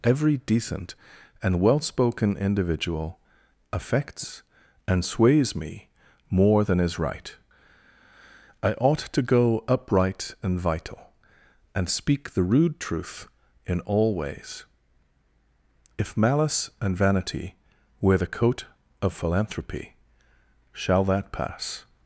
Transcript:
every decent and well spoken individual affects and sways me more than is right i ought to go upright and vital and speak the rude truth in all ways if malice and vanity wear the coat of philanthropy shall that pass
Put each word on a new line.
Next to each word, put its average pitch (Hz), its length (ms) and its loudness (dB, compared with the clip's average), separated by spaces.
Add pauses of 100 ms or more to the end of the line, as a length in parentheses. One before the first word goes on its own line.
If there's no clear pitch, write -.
every 147 340 2
decent - 580 -4 (480)
and 90 180 2
well 120 180 6
spoken 117 560 0
individual 87 840 -2 (520)
affects - 720 -6 (460)
and 90 180 2
sways 127 500 2
me 78 340 -10 (400)
more 104 340 4
than 98 180 2
is 87 200 0
right - 360 -6 (1300)
i 98 100 2
ought 147 260 2
to - 240 -2
go 120 440 2
upright 95 760 0
and 92 160 -2
vital 82 540 -6 (600)
and 90 160 -2
speak - 420 -2
the 95 120 0
rude 147 360 2
truth - 480 -8 (380)
in 87 160 -2
all 107 340 0
ways - 500 -8 (1300)
if - 200 -4
malice 139 540 0 (100)
and 95 160 -2
vanity 95 580 0 (460)
wear 95 160 6
the 90 100 0
coat - 380 -2 (360)
of 98 120 -2
philanthropy - 840 -4 (760)
shall 95 320 2
that 95 260 0
pass - 560 -10 (200)